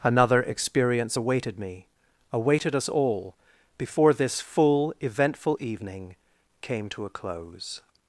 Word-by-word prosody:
Another 125 +1 +6
experience 120 -3 0
awaited 125 -2 -1
me, 95 -2 -12 0.4
awaited 145 +7 +1
us 135 - 0
all, 140 -4 -1 0.4
before 155 -1 +4
this 130 -5 -1
full, 150 -1 +2
eventful 140 +4 0
evening 95 -7 -9 0.5
came 110 -4 -5
to 105 - -8
a 100 - -8
close. 85 +2 -10
125 Hz, 120 wpm, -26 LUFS, 105-145 Hz, 0.5 s, Another